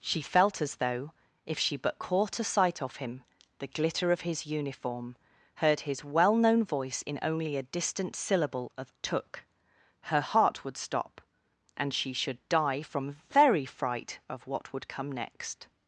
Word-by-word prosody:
She 160 - 0
felt 185 +5 +4
as 150 - -2
though, 125 +5 -2 0.3
if 160 -1 -4
she 145 - +2
but 130 - -3
caught 200 +5 0
a - - 0
sight 185 -6 +3
of 130 -1 -5
him, 130 -1 -8 0.4
the 140 - -6
glitter 160 +5 0
of 175 - +3
his 165 -2 -3
uniform, 125 -5 -5 0.4
heard 155 -2 +3
his 140 -2 -4
well 165 +8 +5
known 230 0 +6
voice 135 - -3
in 145 -1 -5
only 160 -2 -1
a 135 - -2
distant 175 +6 -3
syllable 145 -10 0
of 130 -1 -10
took, - - -4 0.6
her - - +2
heart - - +3
would - - -7
stop, - - -4 0.6
and 140 -2 -1
she 130 0 0
should 130 0 -2
die 145 -4 +3
from 140 -3 -5
very 190 - +5
fright 125 -3 -4
of 130 0 -10
what 135 - -6
would 135 - -7
come 140 +1 -6
next. 120 -4 -7
145 Hz, 170 wpm, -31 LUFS, 130-170 Hz, 0.6 s, known